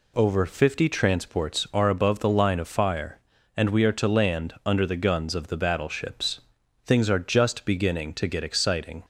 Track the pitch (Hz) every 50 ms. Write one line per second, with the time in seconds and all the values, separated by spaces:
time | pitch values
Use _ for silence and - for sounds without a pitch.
0 | _ _ _ 120 110 104 98 98 90 85 - - 139 139 - - 165 156 - -
1 | - 98 95 87 - - - 90 80 73 - - - - - 101 104 101 98 90
2 | 101 101 104 101 - 104 104 104 101 98 92 85 82 - - - 104 98 87 80
3 | 76 76 - _ _ _ _ _ _ _ _ - 110 101 101 110 110 110 107 -
4 | - 104 107 110 107 95 85 80 80 85 - - _ 101 101 98 98 87 92 87
5 | 92 98 90 82 80 78 80 87 76 - 87 80 90 87 85 78 76 78 - -
6 | - - - _ - - - - _ _ _ _ _ _ _ _ _ - 127 120
7 | 113 104 101 90 87 - - 123 120 120 - - _ - 101 90 101 92 85 82
8 | 78 78 - - - 85 85 82 78 76 - - - 107 90 82 76 - 78 82
9 | -